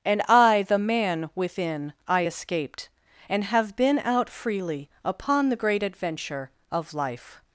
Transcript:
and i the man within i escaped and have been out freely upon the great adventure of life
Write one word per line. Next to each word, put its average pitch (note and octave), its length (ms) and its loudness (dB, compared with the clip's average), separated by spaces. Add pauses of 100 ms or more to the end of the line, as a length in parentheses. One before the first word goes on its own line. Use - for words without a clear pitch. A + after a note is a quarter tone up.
and G#3 240 0
i A3+ 360 6
the G3+ 160 2
man G3+ 560 0
within E3 580 -4 (140)
i F3+ 180 2
escaped - 640 -6 (400)
and G3+ 160 -2
have G#3+ 320 0
been C#4 240 4
out B3 280 0
freely F3 640 -6 (140)
upon C#4 440 0
the B3 80 2
great G#3 260 0
adventure D#3+ 680 -6 (200)
of E3 220 -4
life C#3 480 -6 (140)